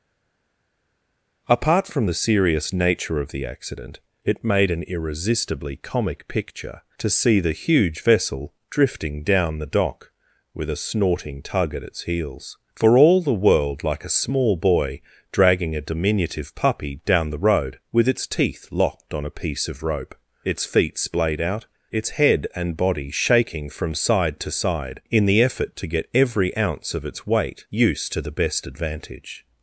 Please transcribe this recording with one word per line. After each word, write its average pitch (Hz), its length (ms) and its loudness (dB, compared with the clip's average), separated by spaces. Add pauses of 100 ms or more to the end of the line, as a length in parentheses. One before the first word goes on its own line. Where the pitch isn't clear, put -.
(1500)
Apart 160 380 2
from 117 200 0
the 87 80 0
serious 92 580 2
nature 90 480 0
of 69 120 -6
the 69 120 -6
accident, - 560 -12 (240)
it - 200 -2
made 101 260 2
an 85 140 -2
irresistibly 80 920 -4
comic 104 520 -4
picture - 540 -8 (180)
to 107 100 -2
see 110 300 4
the 85 120 2
huge 98 520 0
vessel - 500 2 (160)
drifting 76 540 -2
down 87 340 0
the 76 80 -6
dock - 460 -2 (420)
with 78 160 -4
a 76 60 -2
snorting 87 680 -2
tug 87 320 -2
at 69 80 -6
its - 220 -14
heels, 82 540 -6 (180)
for 113 200 6
all 170 260 8
the 147 120 0
world 80 480 4
like 78 220 -2
a - 60 -10
small 127 460 0
boy 80 460 0 (300)
dragging 90 440 4
a 76 60 -4
diminutive 82 720 -2
puppy 73 520 -2
down 82 260 2
the 73 80 -6
road 85 400 0 (100)
with 117 160 4
its 131 200 -2
teeth - 440 -4
locked 85 440 -2
on 73 120 -4
a 73 60 -6
piece - 380 -6
of 71 140 -8
rope, 76 320 -4 (300)
its - 200 -2
feet 104 340 0
splayed 80 420 -2
out, 95 260 -4 (260)
its 110 180 -4
head 110 420 2
and 87 240 -4
body 76 360 0
shaking 85 560 0
from 82 260 -4
side 87 460 0
to - 100 -8
side 73 580 -4
in 107 160 2
the 101 160 4
effort - 360 0
to - 100 -8
get 80 260 -2
every 117 440 2
ounce 95 380 -2
of 73 100 -4
its - 200 -10
weight 101 460 -2
used 107 400 2
to 80 100 -4
the 71 120 -6
best - 340 -2
advantage. - 800 -8 (180)